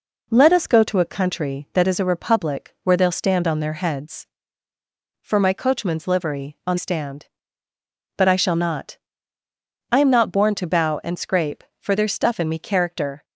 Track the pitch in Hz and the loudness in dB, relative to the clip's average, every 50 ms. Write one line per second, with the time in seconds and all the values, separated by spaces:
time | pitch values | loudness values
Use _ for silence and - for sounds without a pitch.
0 | _ _ _ _ _ _ 226 233 277 320 359 349 - - - 226 220 - - 190 | _ _ _ _ _ _ 4 6 6 6 6 4 2 4 4 4 4 4 2 0
1 | 170 - - - 190 180 - - 160 139 139 139 143 _ _ 185 180 190 180 - | 0 0 -2 -2 -2 -2 -2 -4 -4 -4 -4 -6 -10 _ _ 0 2 2 0 0
2 | 190 185 180 165 - - 175 170 - 156 139 139 _ - _ _ _ 180 180 180 | 0 -2 -2 -4 0 0 0 0 0 -4 -6 -6 _ -14 _ _ _ 0 2 2
3 | 185 180 170 - - 190 185 180 175 170 156 156 151 156 156 151 190 170 147 135 | 2 0 0 -2 -2 0 0 2 0 0 -2 -2 -2 -4 -4 -4 -4 -4 -4 -4
4 | 147 - - - - _ _ _ _ _ _ _ _ _ _ _ _ _ _ _ | -8 -12 -16 -18 -20 _ _ _ _ _ _ _ _ _ _ _ _ _ _ _
5 | _ _ _ _ _ - 214 208 196 190 190 - - 170 175 - - 185 160 160 | _ _ _ _ _ -2 0 2 2 0 0 0 -2 -2 -2 0 -2 -4 -4 -4
6 | - 185 180 180 - 160 143 139 139 143 - _ _ - 180 175 - - 180 160 | -2 -2 -2 -2 -2 -4 -6 -6 -8 -10 -12 _ _ -4 -4 -4 -2 -4 -4 -4
7 | 147 143 135 147 - _ _ _ _ _ _ _ _ _ _ _ _ _ _ _ | -4 -8 -10 -14 -18 _ _ _ _ _ _ _ _ _ _ _ _ _ _ _
8 | _ _ _ - 190 185 185 190 - 190 170 170 175 170 160 139 - - - _ | _ _ _ 0 2 2 2 2 0 0 0 0 0 -2 -4 -6 -8 -12 -20 _
9 | _ _ _ _ _ _ _ _ _ _ _ _ _ _ _ _ _ _ - 269 | _ _ _ _ _ _ _ _ _ _ _ _ _ _ _ _ _ _ 2 4
10 | 294 269 254 240 220 175 - 196 208 214 208 - 180 160 180 170 160 156 156 - | 4 4 4 4 2 2 2 2 2 2 0 -2 -4 -2 0 0 0 0 -2 -4
11 | - - 180 - - - - 180 160 147 - _ - _ _ _ _ - 196 196 | -4 -6 -6 -6 -4 -2 0 0 0 -2 -6 _ -16 _ _ _ _ -2 0 0
12 | 214 208 - - - 233 233 - 170 156 160 160 - - 208 185 175 170 _ - | 0 -2 -2 0 -2 -2 0 0 -2 -2 -2 -6 -4 -2 0 0 0 -2 _ -4
13 | 151 139 139 143 _ _ _ | -4 -4 -6 -10 _ _ _